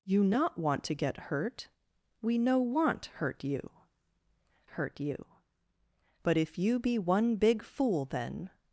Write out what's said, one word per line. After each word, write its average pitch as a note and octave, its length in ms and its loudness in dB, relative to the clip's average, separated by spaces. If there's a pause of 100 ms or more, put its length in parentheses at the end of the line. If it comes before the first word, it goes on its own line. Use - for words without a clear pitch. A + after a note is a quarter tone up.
"You G3 200 4
not A#3 340 2
want D3+ 280 0
to D#3 100 -2
get C#3+ 220 -2
hurt? - 520 -6 (520)
We A#3 160 0
no B3+ 220 2
want B3+ 480 0
hurt - 360 -6
you C3+ 260 -4 (960)
hurt - 340 -8
you, D3 240 -6 (1000)
but E3 140 4
if D#3+ 220 0
you A3+ 200 2
be A#3+ 200 0
one G#3 380 2
big G#3+ 260 4
fool, G3 420 0
then C3+ 460 -6 (220)